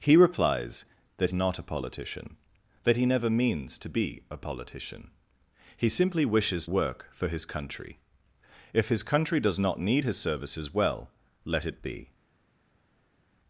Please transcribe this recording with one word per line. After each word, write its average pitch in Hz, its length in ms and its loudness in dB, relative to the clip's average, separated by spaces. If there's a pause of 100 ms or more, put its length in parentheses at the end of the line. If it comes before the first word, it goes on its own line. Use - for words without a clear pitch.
He 147 160 8
replies 73 640 4 (340)
that 90 140 0
not 92 280 0
a - 20 -12
politician; - 720 -8 (460)
that 120 140 4
he 123 100 2
never 123 240 2
means 110 480 0
to - 100 -10
be 76 400 -2
a 76 80 -8
politician. 62 760 -10 (640)
He 117 120 0
simply 165 380 2
wishes 101 400 2
work 85 480 -2
for 87 160 -2
his 82 160 -2
country; - 540 -10 (720)
if 107 160 2
his 113 140 0
country 156 360 0
does 101 180 2
not 98 220 2
need 120 260 0
his 113 140 -2
services 73 560 -4
well, 78 380 0 (340)
let 80 180 0
it 80 200 -6
be. 55 260 -8 (1400)